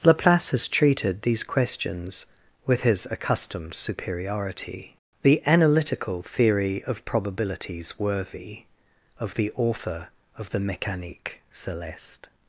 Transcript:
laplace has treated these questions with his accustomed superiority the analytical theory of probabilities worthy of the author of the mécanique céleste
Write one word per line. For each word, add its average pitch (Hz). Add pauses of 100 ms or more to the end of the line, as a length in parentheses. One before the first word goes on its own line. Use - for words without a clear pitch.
laplace 170
has -
treated 117
these 117
questions 92 (400)
with 127
his 107
accustomed 85
superiority 98 (280)
the 143
analytical 151
theory 101
of -
probabilities 98
worthy 98 (540)
of 110
the 104
author 101 (300)
of 104
the 104
mécanique 95 (120)
céleste - (180)